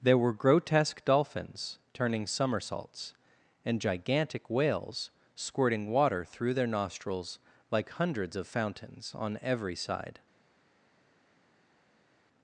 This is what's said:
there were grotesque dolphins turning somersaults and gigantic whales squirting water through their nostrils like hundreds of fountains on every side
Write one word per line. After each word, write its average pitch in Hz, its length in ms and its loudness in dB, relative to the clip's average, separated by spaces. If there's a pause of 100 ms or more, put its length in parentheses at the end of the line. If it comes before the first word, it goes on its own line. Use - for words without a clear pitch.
there 127 140 8
were 120 160 4
grotesque 151 720 4
dolphins - 720 0 (160)
turning 117 320 0
somersaults - 880 -4 (500)
and 117 160 0
gigantic 120 720 -2
whales 120 640 -2 (240)
squirting 110 560 0
water 117 340 2
through 123 300 -4
their 127 120 0
nostrils 98 720 -4 (320)
like 107 220 0
hundreds 120 440 -4
of 95 120 -4
fountains - 680 -6
on 107 300 -4
every 113 320 -2
side - 460 -8 (2250)